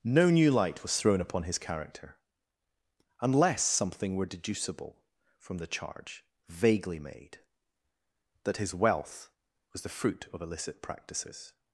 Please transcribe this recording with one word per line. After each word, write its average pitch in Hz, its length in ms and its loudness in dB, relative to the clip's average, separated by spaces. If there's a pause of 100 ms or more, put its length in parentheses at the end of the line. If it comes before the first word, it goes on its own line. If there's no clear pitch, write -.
No 160 280 6
new 165 180 8
light 104 320 2
was - 160 -4
thrown 98 240 4
upon 87 220 -2
his 85 160 -4
character; - 580 -10 (1040)
unless 135 400 4
something 95 540 -2
were 95 100 0
deducible - 800 -8 (340)
from 90 220 -8
the 82 80 -8
charge - 580 -10 (220)
vaguely 92 500 2
made, 71 400 -14 (1080)
that 104 100 0
his 101 180 -4
wealth 90 560 0 (440)
was - 80 -8
the - 140 -10
fruit - 360 -2
of 85 100 -12
illicit 82 400 -10
practices. - 680 -12 (220)